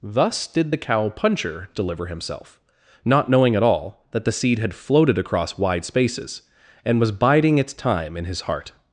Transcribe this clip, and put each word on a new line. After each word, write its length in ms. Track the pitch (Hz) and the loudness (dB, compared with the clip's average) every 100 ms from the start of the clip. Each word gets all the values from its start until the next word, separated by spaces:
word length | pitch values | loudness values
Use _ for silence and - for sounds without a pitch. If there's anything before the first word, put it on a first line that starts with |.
Thus 440 | 107 107 190 - - | -4 0 0 -2 -4
did 240 | 165 156 | -2 -2
the 80 | 151 | -4
cow 320 | - 113 107 | -2 0 0
puncher 600 | - 220 208 87 80 92 | 0 0 0 -4 -10 -10
deliver 320 | - 92 82 87 | -6 -4 -4 -8
himself, 540 | 82 - 73 - _ _ _ _ _ | -8 -10 -10 -12 _ _ _ _ _
not 260 | 113 139 131 | 2 2 4
knowing 260 | 131 127 | 4 4
at 80 | 104 | 4
all 420 | 117 82 80 - _ | 4 2 -2 -16 _
that 140 | 113 | -4
the 60 | 110 | -2
seed 280 | - 127 117 | -2 0 0
had 140 | 110 | -2
floated 440 | 90 - 143 156 98 | -8 2 4 4 2
across 420 | 90 95 82 - | 0 -2 -2 -2
wide 260 | 95 87 | 0 0
spaces, 580 | - 127 127 - 69 - _ _ _ _ | -2 0 0 -2 -12 -16 _ _ _ _
and 140 | 117 120 | 0 2
was 120 | 113 | 2
biding 480 | 101 123 151 156 147 | 2 4 4 4 2
its 140 | 135 | 0
time 420 | - 127 92 78 85 | -4 -2 -2 -4 -6
in 80 | |
his 160 | 90 87 | -6 -6
heart. 300 | - 76 - _ _ | -4 -6 -6 _ _